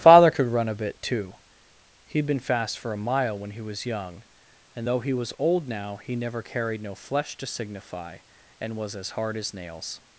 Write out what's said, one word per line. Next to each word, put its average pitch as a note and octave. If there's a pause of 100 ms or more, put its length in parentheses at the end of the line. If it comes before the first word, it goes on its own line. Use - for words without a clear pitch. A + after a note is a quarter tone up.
Father E3+
could C3
run A#2
a A2
bit, G#2+
too; G2+ (720)
he'd D3+
been C#3+
fast A#2+
for A#2
a G#2+
mile A2+
when G2+
he G#2+
was G#2+
young, G2 (520)
and A#2
though B2
he C3+
was B2
old E3
now G2+
he B2
never A#2+
carried A2+
no G2+
flesh -
to C3+
signify, F#2+ (460)
and A2+
was G#2
as F#2+
hard A2
as G#2+
nails. E2+ (180)